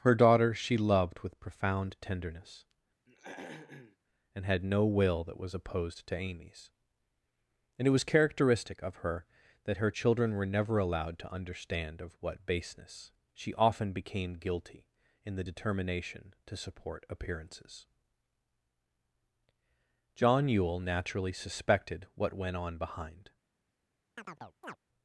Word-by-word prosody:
Her 125 -1 +8
daughter 115 -1 +8
she 120 +4 +1
loved 100 -5 +3
with - - -10
profound 95 0 -3
tenderness, 90 -2 -8 1.7
and 100 -1 -9
had 95 -2 +1
no 100 +2 +3
will 95 -5 +3
that - - -12
was 95 0 -8
opposed 85 -2 -6
to - - -3
Amy's. 90 -1 -9 1.1
And 130 - +2
it - - +7
was 130 -1 +5
characteristic 145 -8 +4
of - - -7
her - - -4 0.4
that 105 -2 -2
her 105 0 +2
children 115 0 +3
were 100 -1 -1
never 105 +2 +1
allowed 85 -3 -1
to - - -12
understand 85 -3 -6
of 90 -2 -13
what 95 +1 -7
baseness 85 0 -6 0.2
she - - -8
often 110 -2 +4
became 90 -1 -6
guilty 85 0 -6 0.4
in 100 -2 -7
the 95 - -4
determination 90 -1 -5
to - - -12
support - - -10
appearances. 80 -2 -10 2.3
John 130 +4 +5
Yule 90 -8 +2
naturally 90 +1 -2
suspected 90 - 0
what - - -1
went 90 -2 -4
on 85 -1 -6
behind 85 +3 -10
95 Hz, 120 wpm, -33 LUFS, 90-105 Hz, 2.3 s, Her